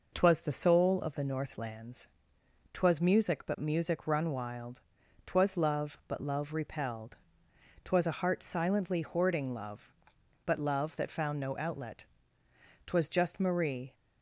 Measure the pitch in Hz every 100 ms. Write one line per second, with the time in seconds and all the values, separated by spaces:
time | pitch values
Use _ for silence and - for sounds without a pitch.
0 | _ - 175 165 - - 175 170 180 190
1 | - 143 139 131 139 - 113 110 117 123
2 | - _ _ _ _ _ _ - 180 151
3 | 175 208 214 147 - - 151 156 170 160
4 | - 151 165 135 120 120 120 127 _ _
5 | _ - - 185 196 - 156 147 151 -
6 | _ 143 143 143 147 156 151 - 131 113
7 | 110 - _ _ _ _ - - - 180
8 | 170 - 180 185 - 175 170 208 175 175
9 | 156 170 185 165 135 120 104 104 - _
10 | _ _ _ _ - 165 147 139 156 -
11 | - - 151 147 135 135 160 151 117 -
12 | - _ _ _ _ _ - - - 180
13 | 151 180 175 - 185 175 160 127 127 _
14 | _ _